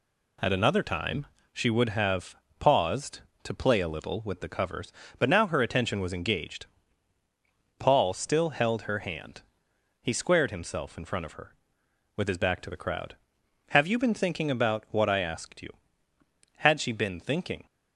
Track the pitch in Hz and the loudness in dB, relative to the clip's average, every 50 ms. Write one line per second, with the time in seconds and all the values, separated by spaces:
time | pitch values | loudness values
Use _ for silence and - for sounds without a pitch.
0 | _ _ _ _ _ _ _ - 98 95 95 92 104 127 185 107 - - - 80 | _ _ _ _ _ _ _ -2 0 0 2 4 4 4 4 2 -2 -2 -4 -4
1 | 80 - - 143 143 - _ _ _ _ _ - - 127 110 117 123 117 95 113 | -2 -4 -4 -4 -6 -10 _ _ _ _ _ -2 -2 0 2 2 0 0 0 0
2 | 104 98 95 90 - - - _ _ _ _ _ - 151 143 107 85 82 98 135 | 0 0 0 -2 -4 -10 -20 _ _ _ _ _ 4 6 6 6 4 2 -2 -4
3 | 143 - - - - _ _ _ _ - 101 - - 131 123 101 87 82 78 78 | -6 -10 -14 -16 -20 _ _ _ _ -12 -10 0 2 4 4 4 2 -2 -4 -6
4 | - 85 82 107 107 107 90 - - 85 - - 95 87 82 - - - _ - | -6 -6 -6 -4 -4 -6 -6 -6 -8 -8 -2 -4 -2 -2 -4 -10 -10 -12 _ -20
5 | - - - _ 127 127 175 208 226 180 160 143 120 - - 131 120 - 117 101 | -20 -20 -2 _ 2 4 4 4 4 2 2 0 0 2 0 0 0 0 -2 -2
6 | 92 87 92 87 85 107 104 82 78 76 - - - _ _ _ _ _ _ _ | -2 -4 -4 -4 0 0 0 0 -2 -10 -12 -16 -16 _ _ _ _ _ _ _
7 | _ _ _ _ _ _ _ _ _ _ _ _ _ _ _ _ - 131 139 135 | _ _ _ _ _ _ _ _ _ _ _ _ _ _ _ _ 4 6 6 6
8 | 104 90 92 - - - 151 156 170 160 127 - 123 113 113 107 - - 104 104 | 4 2 -2 -6 -2 0 0 0 0 -2 0 0 0 2 2 -2 -4 -4 -6 -4
9 | - 101 82 73 - 55 - - _ _ _ _ _ _ _ _ _ _ _ _ | -4 -6 -10 -10 -12 -16 -20 -20 _ _ _ _ _ _ _ _ _ _ _ _
10 | _ 123 117 - - - 180 170 143 92 101 87 82 - - 85 73 69 - - | _ -4 -4 -2 2 2 4 4 4 2 -2 -8 -8 -6 -6 -6 -6 -6 -10 -12
11 | 82 - - 92 82 76 - - - - _ _ _ _ _ _ _ _ _ _ | -8 -6 -6 -6 -6 -6 -12 -14 -18 -18 _ _ _ _ _ _ _ _ _ _
12 | _ _ _ - 101 98 92 90 95 90 90 - - - - - - 87 82 62 | _ _ _ -2 -2 -2 0 2 2 0 0 0 -4 -12 -12 -8 -6 -4 -4 -4
13 | 50 - - _ _ _ _ _ _ _ _ _ _ _ - 147 147 175 226 240 | -6 -10 -16 _ _ _ _ _ _ _ _ _ _ _ 4 4 4 4 -2 0
14 | 277 240 208 - 196 180 156 - 160 151 135 113 123 110 107 107 - _ - 107 | 0 0 0 0 -2 -2 0 -2 -2 -2 2 2 2 2 2 -2 -4 _ 2 2
15 | 107 104 98 98 90 82 80 - - - - - - - - _ _ _ _ _ | 4 4 4 2 0 -2 -4 -8 -10 -18 -16 -16 -16 -16 -16 _ _ _ _ _
16 | _ _ _ _ _ _ _ _ _ _ _ _ - 151 156 147 - 127 117 107 | _ _ _ _ _ _ _ _ _ _ _ _ 4 4 4 4 -2 -4 -2 -2
17 | 110 98 90 87 - - 135 175 - - 90 76 - _ _ _ _ _ _ | -2 -2 -2 -6 -4 -4 -4 -4 -4 -6 -10 -10 -10 _ _ _ _ _ _